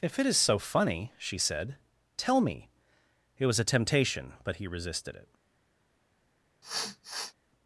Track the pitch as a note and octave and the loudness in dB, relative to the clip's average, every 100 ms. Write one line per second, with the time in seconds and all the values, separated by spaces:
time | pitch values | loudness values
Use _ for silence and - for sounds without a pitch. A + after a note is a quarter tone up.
0 | E3+ - C4+ F#3 - G#2 - - G3 E2+ | -2 0 2 4 4 2 2 2 2 0
1 | A2 - - F#2 - D2+ G#2 C#3 _ _ | -6 -10 -8 -2 -2 0 -4 -10 _ _
2 | _ - - C4 E3 C2 - _ _ _ | _ -6 2 4 4 -2 -12 _ _ _
3 | _ _ _ _ C3 A2+ A2 B2+ A2 C#3+ | _ _ _ _ 2 2 2 2 4 2
4 | B2+ - C2 - - F2+ F#2+ F2 E2+ E2 | 2 -2 -10 -10 -8 -6 -6 -6 -6 -8
5 | - G1+ - _ _ _ _ _ _ _ | -10 -16 -20 _ _ _ _ _ _ _
6 | _ _ _ _ _ _ - - - - | _ _ _ _ _ _ -8 -6 -6 -8
7 | - - - _ _ _ | -12 -10 -10 _ _ _